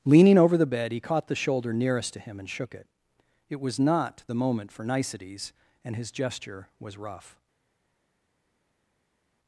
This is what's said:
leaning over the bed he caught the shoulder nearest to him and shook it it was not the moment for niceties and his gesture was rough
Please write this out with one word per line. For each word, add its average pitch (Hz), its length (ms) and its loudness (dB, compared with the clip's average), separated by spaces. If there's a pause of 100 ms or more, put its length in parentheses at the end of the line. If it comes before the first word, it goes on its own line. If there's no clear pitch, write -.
leaning 175 320 10
over 170 220 6
the 165 80 4
bed 117 260 -4
he 117 80 -6
caught 156 280 -4
the 143 80 -4
shoulder 123 380 -4
nearest 123 400 -2
to 101 60 -14
him 101 200 -16
and 98 100 -14
shook - 240 -10
it 95 140 -20 (640)
it 143 120 -10
was 131 180 -6
not 143 460 0
the 120 80 -10
moment 117 380 -4
for - 120 -16
niceties 110 720 -8 (300)
and 113 120 -8
his 113 160 -10
gesture 110 580 -10 (100)
was 104 180 -16
rough 101 440 -16 (2000)